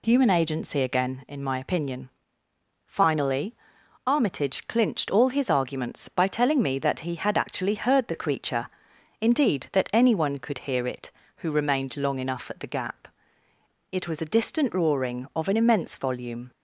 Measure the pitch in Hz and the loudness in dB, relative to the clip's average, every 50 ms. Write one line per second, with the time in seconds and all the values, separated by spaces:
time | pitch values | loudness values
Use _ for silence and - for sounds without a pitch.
0 | - 226 233 254 262 220 185 170 165 - 160 160 - - - 143 131 127 - 127 | 4 4 4 6 6 4 4 4 2 2 0 -4 -4 -2 0 0 0 2 2 0
1 | 127 127 131 131 - - 143 139 139 135 131 131 131 - 180 165 147 135 127 127 | 0 0 -4 -8 -10 -12 -10 -6 -4 -4 -4 -4 -4 -2 -2 -2 -2 -2 -6 -8
2 | 135 127 _ _ _ _ _ _ _ _ _ _ _ _ _ _ _ _ - - | -10 -14 _ _ _ _ _ _ _ _ _ _ _ _ _ _ _ _ 0 2
3 | 156 160 156 151 139 135 135 135 165 220 - _ _ _ _ _ _ _ _ _ | 2 2 4 2 2 2 0 0 -2 -4 -8 _ _ _ _ _ _ _ _ _
4 | _ 254 277 302 247 190 - - 147 135 - - - - - 233 220 165 - - | _ 0 2 2 2 0 0 -2 -2 -2 -2 -6 -10 -4 0 0 0 0 0 -6
5 | - - 170 208 247 262 254 285 254 - 160 139 131 127 143 135 127 120 - - | -4 2 4 4 4 4 2 -2 0 2 2 2 2 -2 -4 -6 -6 -6 -8 -10
6 | - - _ - 185 196 - - 240 269 311 285 190 139 135 135 156 151 - - | -12 -4 _ 0 0 0 2 0 2 2 2 2 2 0 0 0 0 -2 -2 -2
7 | - 170 170 165 - 208 202 - - - - - 185 196 214 190 - 240 269 269 | -4 -6 -6 -2 -2 0 0 0 -2 -2 -4 -4 -2 -2 -2 -2 0 2 2 2
8 | 240 - 165 - - 156 139 - - - 131 120 117 - _ _ _ _ _ _ | 2 0 -8 -4 -2 -2 -2 -2 -4 -4 -4 -4 -4 -6 _ _ _ _ _ _
9 | _ _ _ _ 220 226 240 - 294 220 151 131 - - - 196 - - - 226 | _ _ _ _ 2 2 4 4 4 4 2 0 -4 0 0 0 2 4 4 4
10 | 254 254 220 175 156 143 143 139 - - 143 - - - 131 127 123 123 - - | 6 6 4 4 2 0 0 -4 -6 -6 -8 -6 -4 -2 -2 0 -2 -2 -6 -6
11 | - - _ _ _ _ _ _ - 165 147 151 147 147 139 135 135 131 - 143 | -14 -18 _ _ _ _ _ _ -6 -2 0 0 2 2 0 0 -2 -6 -4 -2
12 | 139 139 135 131 127 135 131 117 - - - - - 127 - 135 120 113 - _ | -2 -2 0 -2 -2 -4 -4 -6 -6 -10 -10 -10 -8 -6 -6 -6 -6 -6 -10 _
13 | - - _ _ _ _ _ _ _ _ _ _ _ _ _ _ _ _ - 185 | -20 -20 _ _ _ _ _ _ _ _ _ _ _ _ _ _ _ _ -6 -6
14 | - 175 160 - 160 156 - 226 220 - - 311 302 - - 190 170 156 147 135 | -4 -4 -4 -4 -4 0 2 2 2 2 0 0 0 0 2 2 2 2 2 2
15 | 131 123 123 123 127 - _ 160 160 190 202 220 226 233 233 190 156 - - - | 0 -2 -2 -6 -8 -6 _ -4 -2 0 2 4 4 4 4 4 2 -4 -6 -4
16 | - 131 127 123 123 120 117 120 123 127 _ _ | -2 -2 -2 -2 -4 -8 -8 -8 -10 -12 _ _